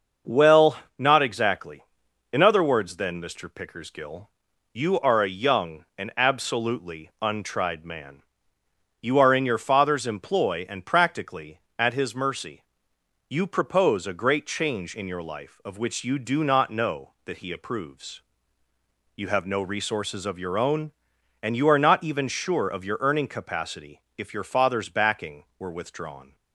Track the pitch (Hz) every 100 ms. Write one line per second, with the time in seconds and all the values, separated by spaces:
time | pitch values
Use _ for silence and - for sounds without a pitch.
0 | _ _ - 120 151 156 156 - - -
1 | 135 151 127 104 107 92 80 73 _ _
2 | _ _ _ 127 196 208 156 120 90 87
3 | 95 87 85 - 90 - 90 90 - -
4 | 73 85 101 _ _ _ _ 110 160 190
5 | 139 113 101 95 131 120 85 78 _ -
6 | 98 - 131 131 - 123 113 120 87 80
7 | 76 _ 107 107 92 107 90 85 85 82
8 | 69 71 _ _ _ _ _ _ _ _
9 | 117 135 131 131 131 113 - 135 143 143
10 | 117 104 - 190 117 90 - 98 - 170
11 | 170 - 95 92 76 78 _ - 120 123
12 | 131 120 135 123 82 71 _ _ _ _
13 | _ _ _ 139 190 - 165 185 180 101
14 | 98 87 117 147 - - 156 113 87 117
15 | 95 90 82 73 73 _ 104 98 117 -
16 | 123 139 117 143 151 131 - 110 113 73
17 | 67 _ - 87 90 82 - 120 78 67
18 | - - _ _ _ _ _ _ _ _
19 | _ - 98 101 92 98 95 101 - 107
20 | 101 101 98 87 90 98 131 156 156 _
21 | _ _ _ _ 110 117 147 147 147 180
22 | 160 143 135 - - 165 98 95 95 107
23 | 135 151 135 - 90 85 80 87 73 73
24 | _ - 101 104 95 127 131 120 95 113
25 | 107 107 82 71 _ _ 92 85 82 -
26 | 80 71 67 73 _